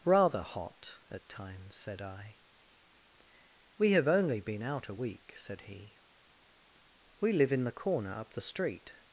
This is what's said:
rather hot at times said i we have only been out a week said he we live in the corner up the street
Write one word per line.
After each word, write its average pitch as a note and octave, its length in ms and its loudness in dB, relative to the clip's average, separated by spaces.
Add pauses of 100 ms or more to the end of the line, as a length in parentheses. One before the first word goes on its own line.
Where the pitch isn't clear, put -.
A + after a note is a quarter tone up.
rather F3 380 6
hot - 560 -10 (140)
at G2 180 -12
times F#2+ 460 -12
said G2+ 260 -10
i G2+ 360 -12 (1400)
we G#3 160 4
have D#3 140 6
only D#3+ 320 4
been G#2+ 240 -6
out C3+ 240 -4
a G2+ 80 -10
week G#2 440 -6
said - 260 -12
he G2+ 340 -16 (1200)
we G#3+ 140 2
live C#3 180 6
in B2+ 140 2
the A#2+ 60 -2
corner A#2+ 400 -2
up A2 240 -10
the - 80 -6
street - 540 -6 (180)